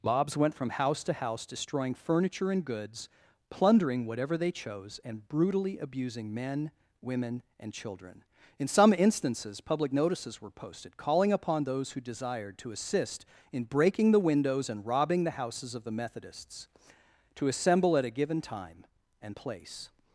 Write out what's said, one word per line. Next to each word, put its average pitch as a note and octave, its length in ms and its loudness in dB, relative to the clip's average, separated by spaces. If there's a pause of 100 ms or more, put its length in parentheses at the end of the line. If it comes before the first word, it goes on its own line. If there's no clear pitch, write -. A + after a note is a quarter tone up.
Mobs C3+ 320 0
went D3+ 200 2
from A#2+ 160 -6
house C#3+ 320 -2
to F3 100 -2
house, A2+ 320 -6
destroying C3 480 -4
furniture F3+ 580 0
and F#3+ 140 0
goods, A2 420 -8 (420)
plundering E3+ 560 6
whatever B2+ 320 -2
they F3 140 0
chose, G#2 520 -10
and A2 240 -10
brutally F#3+ 520 2
abusing B2 540 -6
men, C#3 380 -4 (300)
women, B2 420 -4 (160)
and G#2+ 140 -10
children. F#2 500 -12 (360)
In C#3 100 -2
some G#3 240 8
instances, D3+ 680 2
public D3+ 300 -2
notices D3 500 -2
were G#2 100 -14
posted, - 460 -16
calling F#3+ 360 2
upon D#3 320 0
those C3+ 280 -4
who C3+ 80 -6
desired A#2+ 580 -8
to A#2+ 140 -10
assist - 540 -4 (260)
in B2 120 -4
breaking F#3 480 4
the G#3 80 8
windows C#3 500 2
and G#2 160 -8
robbing D3+ 380 2
the E3 80 -2
houses A#2+ 420 -8
of A2+ 100 -10
the A2+ 80 -8
Methodists, - 760 -10 (680)
to C#3+ 140 0
assemble F3+ 500 4
at B2+ 80 2
a A#2 40 -4
given D3 320 0
time F2+ 440 -12 (340)
and G#2+ 180 -12
place. - 540 -12 (240)